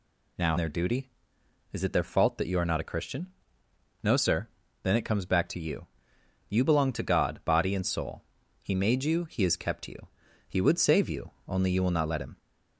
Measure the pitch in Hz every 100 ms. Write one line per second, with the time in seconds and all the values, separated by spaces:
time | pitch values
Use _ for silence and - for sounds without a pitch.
0 | _ _ _ - 85 82 82 85 90 127
1 | - _ _ _ _ _ _ 95 92 90
2 | 85 - 113 - 71 90 85 80 - 82
3 | - 135 185 _ _ _ _ _ _ _
4 | 101 135 - 82 110 _ _ _ 92 110
5 | 110 104 90 90 87 90 80 65 - _
6 | _ _ _ _ _ 107 139 147 135 -
7 | 87 85 73 78 - 80 90 98 92 -
8 | 69 - _ _ _ _ - 92 98 131
9 | 143 165 165 - 92 - - - - -
10 | - _ _ _ _ 92 104 170 - 180
11 | 117 69 - _ - 92 92 92 92 85
12 | 78 78 69 - _ _ _